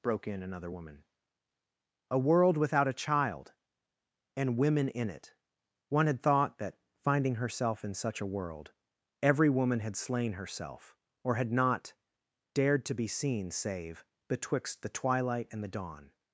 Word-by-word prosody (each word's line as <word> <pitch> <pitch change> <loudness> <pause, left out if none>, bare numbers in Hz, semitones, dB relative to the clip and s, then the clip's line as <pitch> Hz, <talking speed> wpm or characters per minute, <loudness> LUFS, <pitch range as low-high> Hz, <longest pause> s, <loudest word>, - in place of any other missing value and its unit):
broke 115 -4 -2
in 100 -3 -5
another 90 -2 -9
woman." 80 -5 -13 1.1
A 130 - +3
world 170 +5 +6
without 145 -2 +4
a 130 - 0
child! 130 - 0 0.8
And 130 -3 0
women 145 0 +3
in 120 -3 -3
it! 85 - -15 0.5
One 155 +2 +4
had 135 -4 0
thought 140 -1 +4
that, - - -7 0.2
finding 140 -3 +2
herself 115 -2 -2
in 100 -2 -5
such 110 +2 -4
a - - -3
world, 85 -6 -7 0.5
every 145 +2 +6
woman 125 -3 +2
had 110 -2 -6
slain 120 -3 -2
herself, 95 -1 -10 0.3
or 125 -2 +1
had 120 -2 -1
not 125 -2 +2 0.6
dared 140 -3 +3
to - - -2
be 115 -1 -3
seen 105 - -2
save 85 -3 -5 0.2
betwixt - - -3
the - - -6
twilight 125 -2 0
and 105 -2 -7
the - - -6
dawn. 80 -8 -10
120 Hz, 155 wpm, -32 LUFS, 100-135 Hz, 1.1 s, world